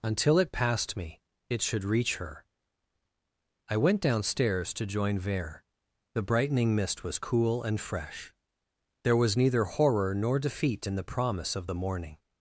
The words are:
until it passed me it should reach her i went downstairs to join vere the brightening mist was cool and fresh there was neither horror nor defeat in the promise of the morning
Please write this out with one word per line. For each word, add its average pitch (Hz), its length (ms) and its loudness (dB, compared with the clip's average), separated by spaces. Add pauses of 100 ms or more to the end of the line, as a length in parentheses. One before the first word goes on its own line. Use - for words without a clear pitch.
until 131 360 4
it 185 120 0
passed - 460 -2
me 82 220 -8 (300)
it 117 120 -2
should 104 220 -2
reach 110 320 0
her - 300 -12 (1200)
i 107 80 0
went 185 240 4
downstairs 110 720 0
to 113 140 -4
join 101 320 0
vere 90 440 -4 (520)
the 113 80 0
brightening 117 520 2
mist 101 280 -2
was - 160 -6
cool 117 420 0
and 110 180 -2
fresh - 540 -8 (680)
there 120 120 4
was 117 220 4
neither 123 280 4
horror 101 500 2
nor 117 240 0
defeat 135 480 -2
in 98 100 -2
the 95 80 -2
promise 113 520 -2
of 92 120 -6
the 90 100 -4
morning 87 420 -4 (240)